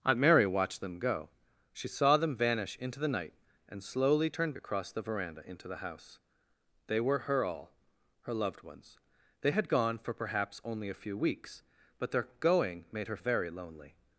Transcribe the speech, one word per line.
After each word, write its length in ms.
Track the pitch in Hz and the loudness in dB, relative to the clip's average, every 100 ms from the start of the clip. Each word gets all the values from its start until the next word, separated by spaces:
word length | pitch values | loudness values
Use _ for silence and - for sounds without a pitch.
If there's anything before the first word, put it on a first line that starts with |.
Aunt 140 | - 123 | 2 4
Mary 300 | 143 160 101 | 8 8 6
watched 340 | 95 95 - | 4 0 -2
them 160 | 95 87 | -8 -4
go. 320 | 123 87 78 _ _ _ _ | -2 -2 -6 _ _ _ _
She 160 | - 123 | -10 -10
saw 300 | - 139 147 | 2 4 6
them 180 | 160 | 4
vanish 400 | 117 120 113 95 - | 0 0 0 -4 -6
into 180 | 127 135 | -8 -4
the 80 | 147 | -2
night, 260 | 110 82 _ _ _ _ | -2 -4 _ _ _ _
and 140 | 101 | -12
slowly 460 | - 131 135 151 160 | -6 0 4 4 2
turned 260 | 160 165 117 | -2 -4 -4
across 360 | - 101 90 | -4 -4 -2
the 100 | - | -6
veranda 400 | 107 107 90 78 80 | -4 -4 -4 -8 -12
into 220 | 90 92 | -12 -10
the 160 | 90 | -8
house. 360 | 95 78 - - _ _ _ _ _ _ - | -8 -10 -18 -20 _ _ _ _ _ _ -2
They 140 | 110 | 0
were 180 | 123 139 | 0 -2
her 240 | - 139 | 0 0
all, 280 | 98 78 78 _ _ _ _ _ | 0 -4 -10 _ _ _ _ _
her 120 | - | -6
loved 300 | 113 101 - | -2 -2 -4
ones. 340 | 80 73 - - _ _ _ _ | -16 -18 -20 -20 _ _ _ _
They 100 | 143 | 0
had 180 | 180 190 | 2 2
gone 300 | 139 113 113 | 2 2 -2
for 160 | - | -6
perhaps 480 | - 113 110 101 - | -6 -2 -2 -2 -6
only 260 | 117 110 101 | -8 -6 -6
a 100 | 95 | -6
few 180 | 107 101 | -6 0
weeks, 460 | 156 104 - - _ _ _ _ | 0 -2 -10 -18 _ _ _ _
but 140 | 123 | -2
their 180 | 127 113 _ | -2 -2 _
going 460 | 165 180 104 87 - | 4 4 2 -4 -8
made 160 | 107 104 | -6 -4
her 100 | 104 | -4
very 340 | 123 117 87 | 0 0 0
lonely. 440 | 87 87 78 71 _ _ | -6 -10 -12 -16 _ _